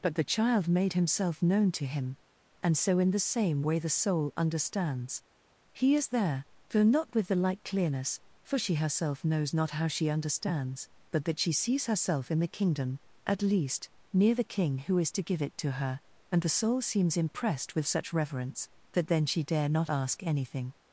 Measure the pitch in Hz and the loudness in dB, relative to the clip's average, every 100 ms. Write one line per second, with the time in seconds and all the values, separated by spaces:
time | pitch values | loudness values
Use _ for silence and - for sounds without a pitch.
0 | 180 156 - - 233 226 165 175 190 180 | 0 -2 -2 0 2 2 2 2 2 2
1 | 170 - 185 160 170 196 202 - 139 143 | 0 2 0 2 2 4 2 0 -4 -4
2 | 127 135 _ _ _ _ 175 156 - 180 | -4 -8 _ _ _ _ 0 2 2 2
3 | 185 196 - 240 196 143 147 165 156 - | 2 2 -2 0 0 0 0 -2 0 0
4 | 208 170 147 - 160 156 - 208 170 127 | 0 0 -2 0 -2 0 -4 -2 -2 -4
5 | 123 - _ _ _ _ _ - 262 294 | -6 -10 _ _ _ _ _ -2 2 2
6 | 285 247 190 135 - - - 214 214 285 | 0 0 0 -2 -6 -20 -2 4 6 4
7 | 320 233 185 185 185 185 - 196 170 135 | 0 -4 0 2 2 -2 -4 -2 0 -2
8 | 131 - - - - 277 - 151 156 - | -4 -8 -12 -20 -4 -4 0 0 0 0
9 | 156 139 160 156 147 160 160 151 160 - | -2 0 0 0 0 0 -2 -2 -2 0
10 | 156 156 151 - - 143 131 135 - - | 0 0 -2 -2 -2 -2 -4 -6 -12 -18
11 | - 160 156 156 175 156 - 269 - 208 | -4 -2 -2 -2 0 0 0 0 0 0
12 | - 147 131 160 170 - 196 139 127 135 | 0 0 0 0 0 0 0 0 -2 -6
13 | - - - 202 202 202 135 - - - | -12 -8 -2 0 2 2 0 -4 -8 -20
14 | _ 185 208 233 233 - 160 135 139 180 | _ 4 4 4 -2 0 0 -2 0 0
15 | 165 - 170 175 143 - 147 131 135 131 | 2 -2 -2 -2 -2 -2 -4 -2 -4 -4
16 | - - _ 175 160 - 220 254 247 208 | -10 -20 _ 0 2 0 2 0 0 2
17 | 175 170 160 - 233 143 - 160 147 165 | 2 2 -2 -2 -2 -2 -2 -2 0 -2
18 | - 165 147 131 127 - - - - 180 | -2 -2 -2 -4 -6 -6 -10 -14 -4 -4
19 | 160 160 151 175 147 156 147 156 160 143 | 2 0 2 -2 -2 0 2 0 0 -2
20 | 131 - 175 147 127 135 123 - _ | -2 -4 -2 -2 -2 -6 -8 -12 _